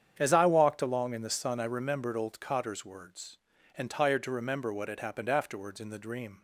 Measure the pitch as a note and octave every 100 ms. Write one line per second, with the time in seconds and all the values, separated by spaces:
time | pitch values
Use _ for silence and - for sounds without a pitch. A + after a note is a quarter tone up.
0 | _ - C#3+ E3 F3 D#3+ D3 - C3 B2+
1 | B2 A#2 A2 - C3 A#2+ A#2 B2 C3+ C#3+
2 | A#2+ A2+ A2+ - - C3 A#2 G2 G2+ F#2+
3 | F2+ - - - _ _ _ - B2 -
4 | D3 C3+ C3 B2+ A#2+ C#3 A#2 G2+ G#2 G#2
5 | A2+ G#2 A2 D3 - G#2 G2 G2 G#2+ G#2+
6 | A2 A#2+ A2+ G2